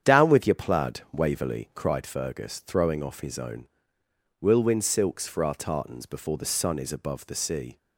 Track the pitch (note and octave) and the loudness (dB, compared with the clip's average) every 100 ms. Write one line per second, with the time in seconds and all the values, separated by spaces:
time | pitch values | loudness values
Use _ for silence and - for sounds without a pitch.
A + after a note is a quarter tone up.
0 | - C#3 D#3+ C#3 - F#2 - E2+ B1+ - | 8 8 8 6 6 0 2 0 0 -6
1 | - C#2+ D#2 C#2+ B1+ A1+ A1 - - D2 | -10 0 0 0 -4 -6 -10 -4 -2 -2
2 | - C#2 C2 B1 G#1 - - F#2+ E2+ D2+ | -4 -6 -6 -8 -12 -12 -2 2 2 0
3 | C#2 - C#2 C2 A#1+ A#1 A#1+ _ _ _ | -6 -8 -10 -8 -10 -10 -16 _ _ _
4 | _ _ _ _ F#2+ A#2 A#2 A2 - - | _ _ _ _ 4 4 4 0 0 0
5 | G2 - - - D#2 C#2 - D2+ A1+ A#1+ | 0 -2 -8 -2 -2 -2 -4 -4 -4 -12
6 | - C#2 - D2+ - - F#2 D2+ C2 C#2+ | -12 -10 -6 -6 -4 -2 -2 -4 -6 -8
7 | D2 C#2 - C#2+ - D#2+ B1 - _ | -8 -10 -10 -8 -6 -6 -8 -16 _